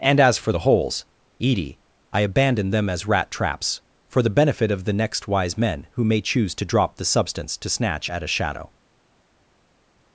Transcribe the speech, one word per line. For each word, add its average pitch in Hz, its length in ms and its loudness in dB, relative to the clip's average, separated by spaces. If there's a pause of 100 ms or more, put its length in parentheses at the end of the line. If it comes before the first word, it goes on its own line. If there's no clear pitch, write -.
And 139 180 2
as 127 180 6
for - 140 -2
the 87 100 0
holes, 85 460 2 (360)
Edie, 104 360 0 (360)
I 104 80 2
abandon 104 500 2
them 104 180 0
as 90 160 -4
rat 101 240 2
traps, - 520 -4 (260)
for 127 160 2
the 113 60 2
benefit 120 420 2
of 92 140 -2
the 101 80 0
next 107 340 -2
wise 92 300 0
men 92 340 -2
who 120 140 -2
may 110 160 2
choose 104 340 0
to - 100 -4
drop 95 320 0
the 95 80 -8
substance - 520 -2
to - 120 -8
snatch 80 400 -4
at 87 160 -6
a 85 40 -6
shadow." - 440 -6 (1400)